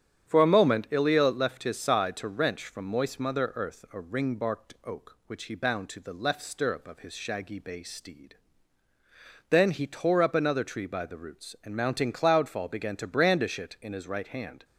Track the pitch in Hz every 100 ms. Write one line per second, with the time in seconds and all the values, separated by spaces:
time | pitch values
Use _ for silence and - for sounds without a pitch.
0 | _ _ _ 160 160 202 170 110 107 143
1 | 147 156 139 120 131 - 127 107 - 117
2 | 95 92 110 101 156 98 - - 95 113
3 | 135 - 131 135 127 120 92 - - 104
4 | 85 123 135 113 113 107 _ - - 92
5 | - _ _ 113 - 104 127 113 95 101
6 | 92 90 131 151 - - 135 80 - 82
7 | - - - 104 95 101 90 87 87 -
8 | - 73 67 - _ _ _ _ _ _
9 | _ - - - _ 160 196 156 139 -
10 | 165 180 165 160 151 135 - 120 92 95
11 | 87 85 82 - - - 107 104 120 127
12 | 127 - 165 160 147 104 90 107 107 98
13 | 101 135 175 180 107 - 85 - 107 98
14 | 87 101 98 131 95 64 -